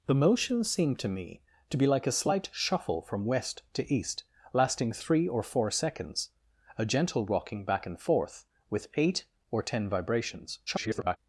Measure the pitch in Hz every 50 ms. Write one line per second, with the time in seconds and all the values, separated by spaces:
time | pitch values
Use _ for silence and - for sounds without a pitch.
0 | _ - 135 139 143 180 247 - - - 247 233 220 - - - 170 143 123 -
1 | - 107 95 95 87 82 - - _ _ _ _ _ _ - 123 135 139 139 135
2 | - 139 - - - 151 147 196 - - - - - - 190 175 - - 82 -
3 | - - - 101 101 113 131 123 - - - - _ _ _ - 135 - 147 123
4 | - - - - - _ _ - - - - 127 131 127 - - 131 113 113 -
5 | - - 165 156 170 185 160 113 104 - - 131 110 104 - - - 156 - -
6 | 90 76 - - - - _ _ _ _ _ _ _ - - - 120 107 - 131
7 | 170 175 - 127 107 95 104 90 - - - 104 98 104 98 92 - 95 85 -
8 | - - 165 120 76 - - - - _ _ _ _ _ 104 104 - - - 151
9 | 151 175 190 - - _ _ _ _ _ - 110 - - - 113 104 98 98 92
10 | 85 98 117 117 113 - - - - - - - _ - - - - 110 107 -
11 | - - 90 _ _